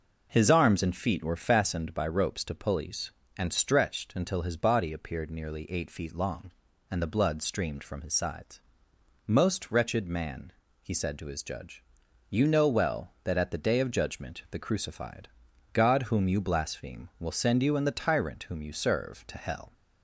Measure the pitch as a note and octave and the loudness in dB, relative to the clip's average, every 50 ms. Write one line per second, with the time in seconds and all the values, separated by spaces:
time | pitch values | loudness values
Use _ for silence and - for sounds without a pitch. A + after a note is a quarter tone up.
0 | _ _ _ _ _ _ - D3+ G#2+ G2+ D#3+ E3 D3+ A#2 G2+ F#2 G2 F#2 F2 - | _ _ _ _ _ _ 4 4 6 8 8 8 8 6 6 4 2 0 0 0
1 | - A#2+ G2 - - D#2+ E2+ - - - A#2+ A2 G2+ - - E2+ D#2+ D#2 E2 E2 | -2 -2 -2 0 -2 -4 -4 -4 2 4 4 4 4 2 -2 -4 -4 -4 -4 -4
2 | D#2+ D#2+ D#2+ F#2+ F#2 - - - - - E2+ - - G#2+ F#2+ D#2+ - - - - | -4 0 2 2 2 2 0 -6 -6 -6 -8 -4 0 0 0 0 -2 -6 -8 -10
3 | - - _ _ _ _ _ - F#2 F2 - - - - C3+ C#3+ G#2+ D2 - - | -10 -12 _ _ _ _ _ -4 -4 -2 0 -2 0 4 4 4 4 2 -2 -10
4 | - - - F#2 F2 - G2 F2 E2 F2+ E2 D#2+ - A2 A#2+ A#2 F#2 D#2 D#2 D2+ | -10 -8 -6 -6 -4 -2 -2 -2 -2 -2 -4 0 2 4 4 4 2 0 -6 -8
5 | - - E2+ E2 D#2 D2 D#2+ D#2+ D#2 D#2 D#2 D#2 D#2 - F2+ F2 E2 - - - | -8 -6 -4 -4 -4 -4 -6 -6 -6 -6 -6 -8 -6 -4 -4 -4 -4 -6 -8 -8
6 | E2+ D#2+ - E2 F#2 G2 E2 - - F2+ _ _ _ _ _ _ _ _ G2+ F2+ | -8 -8 -2 -2 -2 -2 -2 -6 -12 -18 _ _ _ _ _ _ _ _ -2 -2
7 | E2+ D#2 G2 G#2+ G2+ E2+ D#2 D#2 - - - - F2+ D#2 C#2+ C#2+ - - D2 C#2+ | -2 0 2 2 2 2 2 -2 -4 -4 -4 -2 -4 -4 -4 -8 -10 -10 -10 -10
8 | D2 D2 - - F2+ D#2+ - - - _ - - _ _ _ _ _ _ _ _ | -6 -4 -4 -2 -2 -4 -6 -8 -16 _ -20 -20 _ _ _ _ _ _ _ _
9 | _ _ _ _ _ - G#2+ C3 E3+ F#3+ F#3 - - - G#2+ A#2+ A#2 - - A2+ | _ _ _ _ _ 2 4 4 4 4 2 -2 -6 2 2 2 2 2 -2 -4
10 | G2 F2 F2 E2+ E2 D2+ C2 B1 C#2+ F2+ _ _ _ _ _ _ _ - F#2 - | -2 -2 -2 -2 -2 -4 -6 -10 -14 -16 _ _ _ _ _ _ _ -6 -4 -2
11 | - D#2 D2 C#2+ D#2+ D2 C#2 C2+ - - C2+ A#1 - E2+ - - _ _ _ _ | -2 -4 -4 -4 -8 -8 -8 -10 -8 -10 -10 -10 -10 -16 -18 -20 _ _ _ _
12 | _ _ _ _ _ _ - G#2 C#3 D#3 D#3 D#3 D3+ D3 A#2+ A2 F2+ C#2+ A1+ A1+ | _ _ _ _ _ _ 0 2 4 4 4 4 4 4 4 4 2 2 0 -4
13 | - - _ _ _ F#2 F2+ F2+ F2+ - - D#2+ - A2+ A#2 B2+ C3+ B2+ A2+ G2 | -8 -12 _ _ _ 0 2 2 2 0 -2 -2 0 2 2 2 0 0 0 0
14 | D#2 D2 - - C#2+ B1+ - - - _ - E2 - - A2+ G2 - - - - | 0 0 -2 -8 -10 -12 -12 -16 -14 _ -10 -8 -2 -2 -2 -2 -2 -6 -6 -10
15 | A#1+ - - - - - _ - - _ _ _ _ _ _ A2+ A2+ A#2+ C3 C#3 | -10 -10 -10 -16 -20 -20 _ -20 -20 _ _ _ _ _ _ 4 6 6 6 2
16 | B2+ - A#2 G#2+ F#2+ F#2 F#2 G#2 F2+ F#2 E2+ D#2+ D#2 - - - - C2+ B1 A1 | 2 2 2 2 4 4 2 2 2 2 0 0 0 -2 -8 -10 -10 -14 -12 -12
17 | B1 - _ - E2 D#2+ - - - A#2+ A#2+ B2+ C3 D3 D3 C#3+ C#3+ C#3+ C#3 - | -16 -16 _ -8 -8 -6 -4 0 2 2 4 4 2 2 2 2 0 0 -2 0
18 | - E3 D#3+ C#3+ F#2 D2 - - - - F2+ D#2 D2+ D2+ D2 - - B2+ G2 D2+ | -2 0 0 0 0 -2 -6 -10 -10 -8 -8 -8 -6 -8 -6 -2 0 0 0 0
19 | - G1+ - - - - - - - - D#2+ - - - _ _ _ _ _ _ | -2 -8 -14 -16 -16 -16 -16 -10 -8 -8 -8 -8 -10 -18 _ _ _ _ _ _